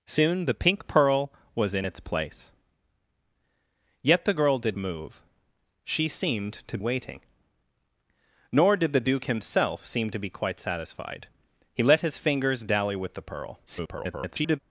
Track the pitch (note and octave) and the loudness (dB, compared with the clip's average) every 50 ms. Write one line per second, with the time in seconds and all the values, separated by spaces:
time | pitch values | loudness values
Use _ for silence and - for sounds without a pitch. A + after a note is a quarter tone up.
0 | _ - - - D3+ D#3+ F3 F#3 F3+ C3+ A#2+ _ - F3 G3 - - - - - | _ 0 2 4 4 4 4 0 0 -2 -2 _ 4 2 2 2 -6 2 4 6
1 | C#3+ C#3 C#3 C3+ C#3+ C#3+ _ _ _ _ _ - G#2+ G2 G2+ F#2+ G2 F#2+ - - | 6 6 4 2 0 -4 _ _ _ _ _ 0 0 2 2 0 -2 -2 -6 -8
2 | - - - E2 D#2 D2 - - - - _ _ _ _ _ _ _ _ _ _ | -8 -4 -2 -2 -2 -4 -8 -16 -18 -20 _ _ _ _ _ _ _ _ _ _
3 | _ _ _ _ _ _ _ _ _ _ _ _ _ _ _ _ _ _ _ _ | _ _ _ _ _ _ _ _ _ _ _ _ _ _ _ _ _ _ _ _
4 | - C3 E3 F3+ - - F#3+ D3+ D3+ C#3+ C#3 B2+ A#2 A2+ F#2+ G2 G2 F#2+ E2+ D#2+ | 4 4 4 4 4 0 2 4 4 4 4 2 0 -2 -2 -2 -4 -4 -4 -6
5 | D#2 - - - _ _ _ _ _ _ _ _ _ _ _ _ _ - - - | -8 -12 -14 -20 _ _ _ _ _ _ _ _ _ _ _ _ _ -6 -2 -2
6 | D#3 D#3 - - - E3+ B2 G#2 G2+ G#2 - - - - - G2+ G2 A#2 B2+ B2+ | -2 -2 -2 -4 -2 -2 -2 -2 -4 -6 -8 -10 -10 -8 -8 -4 -2 -2 -4 -4
7 | - - C#2 C#2 _ _ _ _ _ _ _ _ _ _ _ _ _ _ _ _ | -6 -10 -16 -16 _ _ _ _ _ _ _ _ _ _ _ _ _ _ _ _
8 | _ _ _ _ _ _ _ _ _ _ - C3+ E3+ G3 G#3 F3+ E3+ D3+ C#3+ C3 | _ _ _ _ _ _ _ _ _ _ 4 6 6 6 6 4 2 2 2 2
9 | A#2 C3 C3 C3+ - - A#2+ A2 - - - F3+ D3+ F2+ D#2+ - - - - A#2+ | 2 2 0 0 -2 -2 -4 -2 -4 0 0 0 0 0 -2 -8 -10 -6 -4 -2
10 | A2+ G#2+ - G#2 G2 F#2+ - - - F#2+ F#2 - - - F2+ E2+ D#2+ - - - | -2 -2 -4 -6 -6 -8 -6 -4 -4 -4 -4 -4 -4 -4 -4 -4 -6 -8 -10 -12
11 | - - - - - - _ _ _ _ _ _ _ _ _ - A#2 B2+ D3+ D#3 | -10 -10 -12 -12 -16 -20 _ _ _ _ _ _ _ _ _ 2 6 6 6 4
12 | - D#3 - - - D#3 C#3+ C#3 C3 C3+ C3 A#2+ A2+ G2 G#2 G#2 G2+ G#2 G2+ F#2+ | 4 -4 -4 0 0 0 0 2 0 -2 -2 -2 0 0 0 0 2 0 -2 -4
13 | F#2 F2 - - D#2+ - - D2 C2+ - - _ _ - - - E2 - - - | -4 -6 -8 -10 -12 -10 -10 -8 -8 -10 -12 _ _ -12 -8 -8 -6 -6 -6 -8
14 | - - - C#2 - - - - D3+ D#3 D#3 C#3 _ _ | -6 -6 -6 -6 -8 -6 -4 -4 0 0 0 -2 _ _